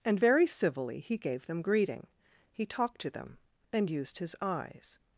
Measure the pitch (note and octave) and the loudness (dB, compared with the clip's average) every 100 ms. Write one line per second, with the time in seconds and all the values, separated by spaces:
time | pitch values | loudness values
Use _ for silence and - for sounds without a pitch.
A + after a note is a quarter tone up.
0 | A#3 G#3 A#3 C#4+ F4 - F3 C3+ B2 C3 | 2 4 6 6 4 2 0 0 -4 -6
1 | - A3+ D3 B2+ - E3 E3+ G#3+ F#3+ A#2+ | -4 -4 -2 -4 -4 -4 2 2 2 -2
2 | - _ _ _ _ - G#3+ - A#3+ - | -12 _ _ _ _ -8 -6 -2 -2 -2
3 | C#3+ - - B2+ _ _ _ A3+ G3 D3+ | -8 -8 -12 -16 _ _ _ -2 0 -2
4 | C3+ - E3 - G3 E3+ - - - - | -4 -6 -8 -4 -4 -4 -6 -10 -14 -14
5 | _ | _